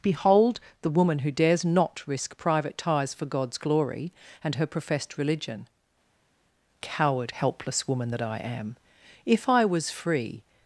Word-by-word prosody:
Behold 205 +4 +5 0.2
the 165 - -1
woman 165 -2 +3
who 145 +2 -1
dares 165 +4 +4
not 170 0 +2
risk 135 -2 -5
private 155 -3 0
ties 145 -5 0
for 155 - -7
God's 135 -4 -3
glory 150 +1 -1 0.3
and 155 -3 -2
her 160 - 0
professed 150 -2 -4
religion! 145 -7 -3 1.1
Coward, 130 -6 0
helpless - - -2
woman 125 -3 -2
that 120 0 -4
I 110 -1 -4
am! 115 0 -8 0.5
If 230 +3 +2
I 250 -2 +6
was 170 -6 +1
free 150 -10 -3
150 Hz, 145 wpm, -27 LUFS, 135-170 Hz, 1.1 s, I